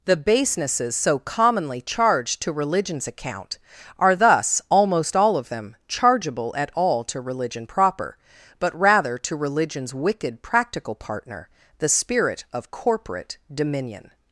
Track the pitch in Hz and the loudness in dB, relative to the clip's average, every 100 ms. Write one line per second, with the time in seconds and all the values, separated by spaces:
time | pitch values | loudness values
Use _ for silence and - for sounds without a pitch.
0 | - 180 147 240 269 - 285 - 120 - | 2 0 2 2 2 -2 -2 -2 -4 -2
1 | 185 139 - - 226 220 151 127 - - | 0 0 -2 2 2 2 -4 -8 -8 2
2 | 226 156 117 - - 151 147 180 190 151 | 4 4 0 -4 -4 -2 0 0 0 -6
3 | 123 - 135 98 92 - _ - - - | -8 -8 -10 -10 -12 -16 _ -20 -20 2
4 | 190 185 226 135 - - _ 190 202 170 | 4 6 6 6 2 -4 _ 2 4 2
5 | 156 190 214 170 120 117 104 - _ - | 0 2 2 2 -4 -10 -10 -16 _ 2
6 | 247 247 156 123 117 - 143 - 180 120 | 4 4 -2 -6 -6 -4 -4 -2 0 0
7 | 117 139 127 127 123 117 113 - 190 - | -2 -8 -8 -6 -6 -6 -6 2 2 2
8 | 67 - _ - - _ 175 160 196 208 | -10 -10 _ -20 -20 _ -4 2 4 6
9 | 139 123 - 156 147 143 160 143 127 131 | 2 -6 -6 -4 -2 0 -2 -4 -8 -2
10 | 170 214 135 117 - 233 240 - - 110 | -2 -2 -6 -8 -2 -2 0 -8 -8 -10
11 | - 107 - 98 - _ _ _ 151 - | -8 -8 -8 -14 -14 _ _ _ 0 0
12 | - 247 151 92 - 123 - - 240 220 | 0 0 0 -4 -8 -10 -8 -4 -2 -2
13 | - 90 - - _ 143 151 143 127 98 | -4 -10 -10 -16 _ -4 -2 -2 -6 -12
14 | - _ _ | -18 _ _